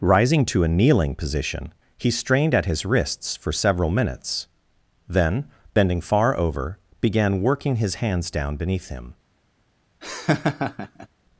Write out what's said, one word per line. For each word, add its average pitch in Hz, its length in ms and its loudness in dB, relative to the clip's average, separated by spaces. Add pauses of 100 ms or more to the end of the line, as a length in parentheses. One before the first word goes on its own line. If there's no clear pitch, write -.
Rising 117 420 4
to 95 180 2
a 82 40 4
kneeling 87 460 4
position, - 600 -6 (220)
he - 140 -2
strained 135 460 0
at 90 100 2
his 85 200 -2
wrists - 520 -2
for - 140 -4
several 87 400 0
minutes, 95 560 -4 (600)
then, 90 380 2 (300)
bending 90 260 2
far 110 340 2
over, 76 440 -4 (220)
began 101 400 2
working 135 340 0
his 110 200 -2
hands 92 360 -4
down 73 260 -4
beneath 87 320 -4
him. 62 240 -14 (2250)